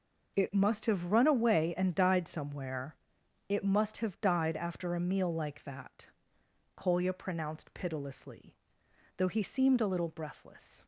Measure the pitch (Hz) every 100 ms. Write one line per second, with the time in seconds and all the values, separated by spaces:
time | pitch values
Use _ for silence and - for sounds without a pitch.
0 | _ _ _ - 190 196 196 226 - 196
1 | 175 214 277 262 233 180 165 175 185 170
2 | 185 185 170 - 147 143 135 131 139 -
3 | _ _ _ _ _ 202 196 196 214 -
4 | 214 - 196 175 160 160 170 - 175 175
5 | 180 190 180 160 151 - - 135 127 -
6 | - _ _ _ _ _ _ - 185 175
7 | 180 185 - 165 156 160 - - 180 151
8 | 139 - - 113 - _ _ _ _ _
9 | _ - 185 220 196 - 262 254 208 185
10 | 170 165 151 - - - - -